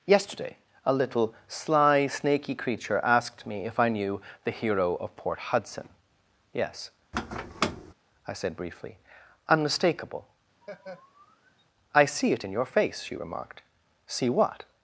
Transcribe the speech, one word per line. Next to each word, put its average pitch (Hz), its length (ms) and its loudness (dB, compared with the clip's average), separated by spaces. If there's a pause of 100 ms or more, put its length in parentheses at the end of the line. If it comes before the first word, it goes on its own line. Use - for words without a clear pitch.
Yesterday - 500 2 (300)
a 131 60 4
little, 120 380 2 (160)
sly, 147 600 4
snaky 143 480 0
creature 107 480 -2
asked - 420 2
me 104 220 -6
if 113 120 -2
I 123 120 4
knew 98 320 -2 (220)
"the 120 60 -2
Hero 95 480 0
of - 160 -8
Port 85 240 -6
Hudson." - 520 -4 (640)
"Yes," 92 360 -6 (1400)
I 101 60 -8
said 90 240 -6
briefly. - 400 -10 (540)
"Unmistakable! 156 760 0 (1700)
I 147 120 8
see 220 260 0
it 113 140 0
in 95 80 -8
your 117 140 -2
face!" 175 360 0
she - 140 -10
remarked. - 480 -10 (440)
"See - 220 -2
what?" 165 380 0 (180)